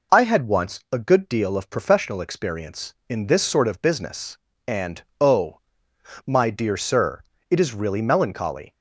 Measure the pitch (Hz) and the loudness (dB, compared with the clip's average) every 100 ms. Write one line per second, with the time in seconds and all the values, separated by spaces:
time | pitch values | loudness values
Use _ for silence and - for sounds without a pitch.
0 | _ 202 240 220 113 98 85 - _ 123 | _ 4 6 0 2 0 0 -10 _ -6
1 | 110 190 190 117 95 98 - - - 196 | 2 2 4 -2 0 -2 -6 -10 2 2
2 | - 98 87 - 98 82 78 - - _ | 2 -8 -8 -6 -6 -6 -10 -14 -16 _
3 | _ 113 104 185 - 156 117 92 160 143 | _ -6 0 0 2 2 0 0 -2 -2
4 | 76 - - - _ _ - 104 90 87 | -8 -10 -14 -16 _ _ -6 -6 -6 -10
5 | _ _ 143 117 80 - _ _ _ _ | _ _ 4 4 0 -10 _ _ _ _
6 | - - - 131 113 104 117 98 - 127 | -20 -16 0 2 2 0 -2 -2 0 2
7 | 85 - _ _ _ 170 156 107 104 101 | 0 -4 _ _ _ 0 0 -2 -4 -2
8 | 113 170 131 - 87 67 73 _ | 0 2 0 -4 -6 -6 -14 _